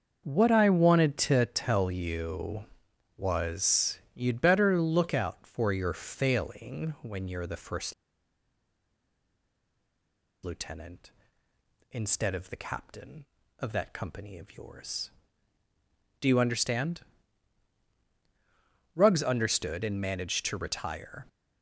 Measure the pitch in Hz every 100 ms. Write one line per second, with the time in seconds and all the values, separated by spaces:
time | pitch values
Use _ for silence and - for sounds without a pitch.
0 | _ _ 151 143 226 220 208 180 170 170
1 | 156 - - 131 117 - - 104 92 90
2 | 85 82 82 80 90 101 104 - _ _
3 | _ - 95 85 85 87 - - - -
4 | _ - 123 120 170 190 202 180 165 160
5 | 175 135 92 - - - 107 95 90 -
6 | - - 135 120 82 - 120 139 160 147
7 | 120 98 92 90 87 87 - 87 - -
8 | _ _ _ _ _ _ _ _ _ _
9 | _ _ _ _ _ _ _ _ _ _
10 | _ _ _ _ 90 82 - 80 80 87
11 | - _ _ _ _ _ _ _ _ 120
12 | 104 - 104 92 - - - 120 - -
13 | - 147 143 _ _ _ 117 107 87 -
14 | 90 101 101 92 - - - - - -
15 | - _ _ _ _ _ _ _ _ _
16 | _ _ 135 123 120 117 - 120 156 170
17 | - _ _ _ _ _ _ _ _ _
18 | _ _ _ _ _ _ _ _ _ 156
19 | 208 170 127 123 113 - - 82 110 98
20 | 95 95 90 - - 98 87 - 87 78
21 | - - - _ _ _